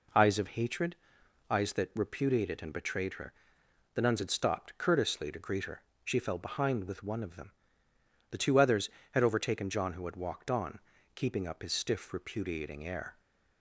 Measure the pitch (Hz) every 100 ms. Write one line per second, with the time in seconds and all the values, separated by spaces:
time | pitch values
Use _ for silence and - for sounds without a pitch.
0 | _ 107 104 101 95 - 117 - 170 -
1 | _ _ _ _ _ 107 104 - 92 110
2 | 101 - 139 123 92 82 80 90 - 98
3 | 95 - 71 _ _ _ _ _ _ -
4 | 120 110 95 - 110 82 - - - 160
5 | 110 - 73 - - 98 - - _ _
6 | - 127 - 90 - - 139 123 92 95
7 | 98 113 101 82 - _ _ _ _ _
8 | _ _ _ - - 135 135 107 - -
9 | - 131 120 107 - 110 98 107 92 87
10 | 87 82 90 80 - 123 82 - _ _
11 | _ - 127 107 90 - - - - 107
12 | - 90 - 110 92 80 76 73 80 92
13 | - - _ _ _ _